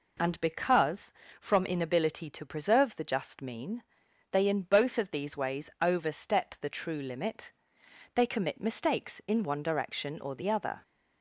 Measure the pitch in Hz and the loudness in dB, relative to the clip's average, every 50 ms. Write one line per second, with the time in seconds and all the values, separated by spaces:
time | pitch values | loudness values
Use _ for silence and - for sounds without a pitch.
0 | _ _ _ - 170 175 170 - - 160 - - - - 262 214 143 143 180 - | _ _ _ -2 0 0 0 0 -2 -2 -2 -2 2 4 6 6 6 4 0 -4
1 | - - _ - - - - - - - 208 185 185 - 180 175 170 156 175 170 | -8 -10 _ -20 -20 -20 -20 -20 0 2 2 4 4 2 0 0 2 4 4 4
2 | 160 156 - - 170 151 - - 151 _ - 156 147 202 220 262 277 233 - - | 4 2 0 -2 -10 -8 -10 -10 -12 _ -6 -4 2 4 6 6 6 4 0 -8
3 | 151 - 131 135 - - - - 139 127 120 113 127 170 226 247 _ _ _ _ | -2 0 -2 -2 -2 -4 -10 -8 -8 -8 -6 -6 -6 -6 -8 -8 _ _ _ _
4 | _ _ _ _ _ _ - 190 196 202 202 202 180 _ 196 208 240 247 - - | _ _ _ _ _ _ 0 2 2 4 2 0 2 _ 6 6 6 4 0 -2
5 | 208 - - 147 143 147 - 143 135 131 135 139 151 - - _ 165 175 180 175 | -2 -2 -4 -4 -4 -4 -4 -4 -4 -2 -2 -6 -8 -10 -4 _ 2 2 2 2
6 | 143 160 147 - - - 214 185 - _ - _ - 147 - - - 170 160 147 | 0 -4 -4 -4 -2 0 0 0 0 _ -12 _ -8 -6 -6 -6 -6 -6 -6 -4
7 | 139 131 123 127 165 220 - - - - _ _ _ _ _ _ _ - - - | -4 -6 -6 -4 -4 -6 -6 -8 -16 -16 _ _ _ _ _ _ _ -20 -20 -20
8 | - _ _ 247 240 233 - 233 185 156 - - - 220 - - - 220 - - | -20 _ _ 2 2 2 2 0 0 -2 -2 -2 -4 -4 -4 0 0 0 0 0
9 | - - - - _ - 220 233 202 143 143 147 147 165 160 147 - - - - | -4 -8 -12 -10 _ 0 0 0 0 0 -2 -2 -2 0 0 0 -2 -2 -6 -6
10 | - 143 151 - - 139 135 135 165 196 220 202 - 123 - - _ _ _ _ | -6 -6 -6 -6 -8 -8 -8 -4 -2 -2 -2 -2 -2 -4 -6 -6 _ _ _ _
11 | _ _ _ _ | _ _ _ _